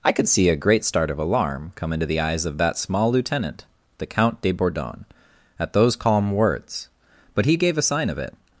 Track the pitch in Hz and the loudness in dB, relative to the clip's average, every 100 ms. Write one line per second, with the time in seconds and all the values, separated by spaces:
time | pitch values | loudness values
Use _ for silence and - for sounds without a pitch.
0 | - 302 156 - 90 76 92 110 - 87 | 2 0 0 4 4 4 2 2 2 -2
1 | 78 73 78 120 78 69 80 - 82 80 | -2 -2 0 0 0 -4 -10 -8 -4 -2
2 | 78 78 80 82 82 73 85 - - 95 | 0 0 0 -2 -4 0 0 0 -4 0
3 | 113 127 127 147 78 - - _ _ - | 2 0 -2 -4 -6 -10 -20 _ _ -12
4 | - - 113 - 95 90 92 76 62 - | -6 0 0 2 -2 0 0 -2 -8 -10
5 | - - _ _ _ - 80 101 120 - | -18 -20 _ _ _ -8 -2 4 2 2
6 | 117 107 101 101 107 64 - - - _ | 2 2 2 2 2 0 -8 -14 -14 _
7 | _ _ _ - 139 165 175 156 - 143 | _ _ _ 0 2 2 2 0 -2 0
8 | 151 69 65 - _ _ | -2 -4 -8 -12 _ _